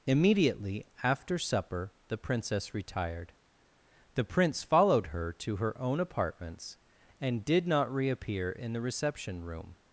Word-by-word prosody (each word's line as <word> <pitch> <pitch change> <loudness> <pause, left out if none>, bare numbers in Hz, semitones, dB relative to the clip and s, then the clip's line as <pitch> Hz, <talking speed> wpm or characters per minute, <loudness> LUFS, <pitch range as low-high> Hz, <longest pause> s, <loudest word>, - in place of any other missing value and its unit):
Immediately 135 - +4 0.2
after 135 +8 +1
supper 90 - -2 0.2
the 110 - -4
princess 110 -3 -3
retired. 85 -4 -5 0.8
The 125 - +2
prince 170 - +2
followed 185 +5 +6
her 85 -1 -5
to 100 +6 -5
her 110 +2 -2
own 130 +4 -1
apartments, 90 - -4 0.4
and 120 -5 -2
did 175 +3 +4
not 140 -6 +3
reappear 115 -9 -1
in 115 +3 -7
the 115 - -3
reception 120 - -3
room. 85 -1 -11
115 Hz, 135 wpm, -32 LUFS, 95-145 Hz, 0.8 s, followed